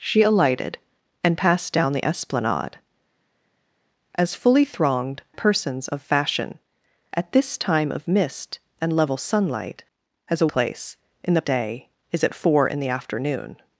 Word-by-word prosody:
She 220 - +5
alighted, 185 -12 +2 0.4
and 170 -1 +3
passed 175 -1 +2
down 150 -4 +2
the 135 - -2
esplanade, - - -2 1.4
as 175 0 +1
fully 255 +4 +6
thronged 140 - -1
persons 145 - 0
of 145 - -6
fashion 145 +1 0 0.5
at 175 +1 -4
this 265 0 +3
time 155 -5 +1
of 150 - -7
mist 180 -4 -1 0.2
and 165 0 0
level 155 -4 +2
sunlight 200 +7 -2 0.5
as 170 - 0
a 165 - +5
place 125 -6 -2 0.3
in 175 - +2
the 165 - +3
day 120 -2 -2 0.2
is 170 -2 +1
at - - -1
four 150 -5 +4
in 145 - -4
the 135 - -2
afternoon. 130 +1 -4
155 Hz, 145 wpm, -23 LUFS, 135-175 Hz, 1.4 s, fully